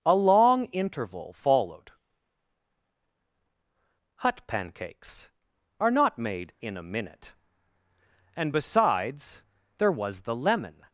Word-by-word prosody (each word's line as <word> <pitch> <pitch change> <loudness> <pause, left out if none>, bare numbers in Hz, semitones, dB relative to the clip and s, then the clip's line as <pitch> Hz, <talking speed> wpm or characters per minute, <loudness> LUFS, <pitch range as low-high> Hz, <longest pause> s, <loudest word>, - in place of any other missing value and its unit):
A 170 - +6
long 220 +6 +6
interval 185 - -6
followed, 130 -10 0 2.2
hut - - -1
pancakes - - -9 0.5
are 225 +3 +3
not 285 - +3
made 95 -7 -6
in 110 -4 -9
a 90 - -10
minute, 95 +4 -9 1.0
and 160 +1 -2
besides 150 - 0 0.3
there 205 -1 +3
was 100 - -6
the 115 +4 -5
lemon. 205 - -1
145 Hz, 100 wpm, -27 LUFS, -, 2.2 s, A